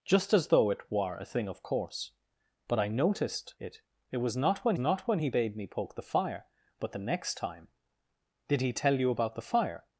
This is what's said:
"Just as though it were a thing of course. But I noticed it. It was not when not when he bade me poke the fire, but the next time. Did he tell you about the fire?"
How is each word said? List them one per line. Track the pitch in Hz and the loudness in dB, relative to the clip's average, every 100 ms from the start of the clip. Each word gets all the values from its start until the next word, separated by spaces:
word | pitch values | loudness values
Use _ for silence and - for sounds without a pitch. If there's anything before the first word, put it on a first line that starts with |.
"Just | - 196 - | 4 2 6
as | 196 151 | 2 6
though | 147 107 | 6 6
it | 98 - | 2 0
were | 104 92 90 | 0 0 -4
a | |
thing | 98 123 101 | -4 -4 -4
of | - | -8
course. | - 127 87 - - _ _ _ _ _ - | -4 -4 -2 -8 -12 _ _ _ _ _ -2
But | 113 | 0
I | 104 | 0
noticed | 110 170 202 131 - - - | 2 2 2 -2 -4 -12 -12
it. | 92 - _ _ _ | -12 -12 _ _ _
It | 127 | -2
was | 120 | -2
not | 113 143 - | 0 0 2
when | 240 175 | 0 0
not | 131 190 - | 0 0 0
when | 196 | 0
he | 147 | 2
bade | 120 113 107 | 0 0 -4
me | 98 | -6
poke | - 95 | -6 -6
the | - | -8
fire, | - 165 185 95 - _ _ _ | -2 -2 -2 -6 -12 _ _ _
but | 123 | -6
the | 104 | -4
next | 101 180 - | -4 -4 -4
time. | - 90 82 82 _ _ _ _ _ _ _ - | -6 -8 -8 -20 _ _ _ _ _ _ _ -2
Did | 139 | 0
he | 127 | 0
tell | 120 143 135 | 0 0 2
you | 127 | 2
about | 117 113 | 2 -2
the | - | -4
fire?" | - 240 139 85 _ | -2 0 0 -6 _